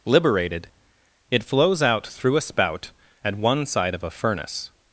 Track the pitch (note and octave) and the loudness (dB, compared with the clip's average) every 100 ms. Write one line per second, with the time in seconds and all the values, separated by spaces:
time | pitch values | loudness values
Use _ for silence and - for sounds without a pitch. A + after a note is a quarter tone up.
0 | A2+ C#3+ E3 G2 F2 E2+ - _ _ _ | 4 4 4 0 -2 -6 -10 _ _ _
1 | _ _ _ B2 - C3+ E3+ F3 C#3 A2 | _ _ _ -2 2 2 2 2 2 0
2 | - - C3 D3+ - - F2+ E2 - _ | -4 -2 0 0 -2 0 0 -2 -12 _
3 | _ _ G#2 G2+ A2 C#3+ C#3 - F#2 F2+ | _ _ -6 0 0 0 -2 -2 -2 -4
4 | E2+ - A#2 F#2 - - - _ _ | -8 -4 -2 -2 -6 -12 -14 _ _